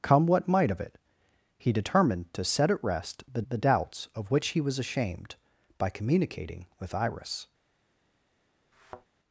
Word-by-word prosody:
Come 140 +3 +6
what 180 +1 +3
might 185 - +4
of 95 - -5
it, - - -10 0.6
he 120 - +1
determined 105 - +2
to 95 - -5
set - - +4
at - - -1
rest - - -4
the 120 - -3
the 120 - -4
doubts 135 +3 +1
of 110 -3 -9
which 145 +2 +2
he 165 - 0
was 140 -3 -1
ashamed, 120 -6 -4 0.4
by 95 - -1
communicating 105 - -2
with 95 -3 -10
Iris. - - -4
125 Hz, 150 wpm, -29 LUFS, 95-160 Hz, 0.6 s, Come